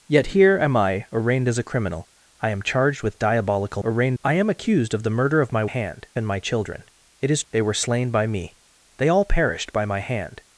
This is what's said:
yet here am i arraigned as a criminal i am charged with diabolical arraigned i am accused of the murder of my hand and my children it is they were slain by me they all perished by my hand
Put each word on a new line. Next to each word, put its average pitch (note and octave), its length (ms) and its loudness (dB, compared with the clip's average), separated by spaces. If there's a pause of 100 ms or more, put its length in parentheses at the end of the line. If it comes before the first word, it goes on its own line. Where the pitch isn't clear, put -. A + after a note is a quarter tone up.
yet D3 200 2
here F#3+ 320 6
am C#3 160 2
i G2 360 2
arraigned B2 360 0
as A#2 100 0
a A#2+ 60 -4
criminal F2+ 460 -4 (320)
i A2+ 80 -2
am G2+ 120 -4
charged C3+ 420 0
with G#2+ 160 -4
diabolical G#2 640 0
arraigned A#2+ 400 0
i C#3 120 2
am G3+ 140 2
accused E3+ 440 0
of A2 100 -4
the A2+ 60 0
murder C3+ 320 2
of B2+ 100 -2
my A2 140 0
hand G#2 520 -6
and A2+ 100 -2
my G2 140 -2
children G#2 420 -4 (380)
it C3+ 100 0
is D3+ 200 0
they A2+ 120 0
were G#2 100 0
slain A#2+ 380 -2
by A2 160 0
me G2 320 -6 (380)
they C3+ 120 2
all F#3+ 160 2
perished C3 480 0
by G#2+ 120 0
my G2+ 140 -4
hand G2 440 -8 (160)